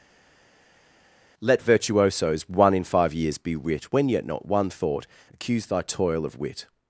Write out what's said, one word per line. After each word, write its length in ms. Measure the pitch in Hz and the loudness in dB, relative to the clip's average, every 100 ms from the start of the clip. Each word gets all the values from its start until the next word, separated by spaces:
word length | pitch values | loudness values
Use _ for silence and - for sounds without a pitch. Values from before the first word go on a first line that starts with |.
| _ _ _ _ _ _ _ _ _ _ _ _ _ _ | _ _ _ _ _ _ _ _ _ _ _ _ _ _
Let 180 | 110 - | 2 2
Virtuosos 880 | 117 110 - 101 101 - 85 78 - | 4 2 4 4 4 2 -2 -2 -4
one 240 | 90 98 | 4 4
in 100 | 95 | 4
five 280 | 87 92 85 | 0 2 2
years 240 | 80 80 73 | 0 -4 -4
be 200 | 90 80 | -6 -6
wit 360 | 80 76 - | -4 -6 -2
when; 160 | 135 139 | -2 0
Yet 160 | 104 | -2
not 220 | - 76 - | -2 -8 -2
one 240 | 101 95 | -2 -2
thought 360 | - 85 71 - - _ | -2 -4 -4 -8 -20 _
accuse 340 | - - 120 - | -12 -4 -4 -2
thy 140 | 92 | -6
toil 440 | - - 90 82 | -4 -2 -2 -2
of 120 | 73 60 | -6 -8
wit. 300 | 71 - - _ | -10 -10 -20 _